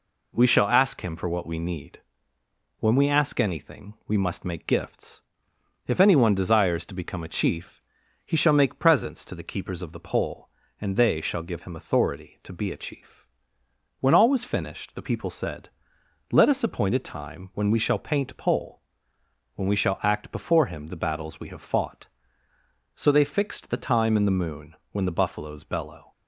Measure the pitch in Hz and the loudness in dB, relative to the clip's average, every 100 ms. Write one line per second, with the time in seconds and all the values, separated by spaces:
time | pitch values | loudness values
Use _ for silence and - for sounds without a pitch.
0 | _ _ _ - 123 - 104 123 131 - | _ _ _ 2 4 4 4 4 2 -2
1 | 90 80 90 87 82 82 85 82 82 - | -6 -4 -2 -2 -2 -4 -2 -4 -8 -20
2 | _ _ _ _ _ _ _ _ 110 127 | _ _ _ _ _ _ _ _ 2 4
3 | 143 143 147 - 107 82 - 76 92 - | 4 2 0 0 0 -2 -8 -14 -14 -16
4 | - 107 92 - 92 82 - 113 - _ | -2 0 0 -2 -4 -6 0 -2 -2 _
5 | - - _ _ _ _ _ _ - 120 | -18 -18 _ _ _ _ _ _ -4 4
6 | 208 156 117 98 95 110 95 85 - 92 | 6 6 6 4 4 4 4 0 -4 -8
7 | 85 90 82 - 147 82 - _ _ _ | -6 -6 -6 0 0 0 -8 _ _ _
8 | _ _ _ 160 160 147 139 - 165 139 | _ _ _ 0 2 4 2 2 2 2
9 | 95 76 - 101 - 101 87 87 85 82 | 0 -8 -10 -10 -6 -8 -6 -6 -6 -10
10 | - 120 82 76 - _ _ _ 98 98 | -2 0 0 -6 -16 _ _ _ -4 2
11 | 117 80 - 87 85 82 - 82 - 131 | 2 0 -4 -6 -6 -8 -8 -10 -2 0
12 | 92 71 78 _ - 90 104 73 - - | 0 -2 -12 _ -14 -6 -6 -6 -12 -14
13 | - - _ _ _ _ _ _ _ _ | -20 -20 _ _ _ _ _ _ _ _
14 | 131 165 233 277 - 95 76 - - - | 4 4 4 2 -2 -4 -4 -10 -12 -12
15 | - 117 92 - 90 73 - _ _ _ | -4 -4 -4 -4 -6 -6 -14 _ _ _
16 | _ _ _ 127 247 269 190 - 98 120 | _ _ _ 4 4 4 0 0 0 0
17 | - - 73 76 95 - 104 110 - 107 | -2 -10 -10 -12 -10 -2 2 2 2 -2
18 | - 147 131 - - 151 73 - _ _ | 0 -2 -2 -4 -2 0 -4 -18 _ _
19 | _ _ _ _ _ - 95 101 101 95 | _ _ _ _ _ -4 0 2 0 0
20 | 104 107 - 104 - 165 110 80 76 78 | 0 0 -4 -10 2 2 2 -4 -8 -4
21 | 82 78 80 - 90 85 - 110 78 - | -4 -2 -6 -10 -12 -12 -2 -2 -2 -10
22 | - _ _ _ _ _ _ _ _ - | -20 _ _ _ _ _ _ _ _ -2
23 | 151 143 143 - 208 - - - - 117 | 2 4 2 0 -4 -6 -6 -8 0 2
24 | 113 107 101 95 85 76 76 - _ 104 | 4 4 4 2 0 -4 -12 -20 _ -2
25 | 92 87 92 - 78 76 - 87 76 78 | -2 0 0 -2 -8 -10 -6 -6 -6 -14
26 | - _ | -20 _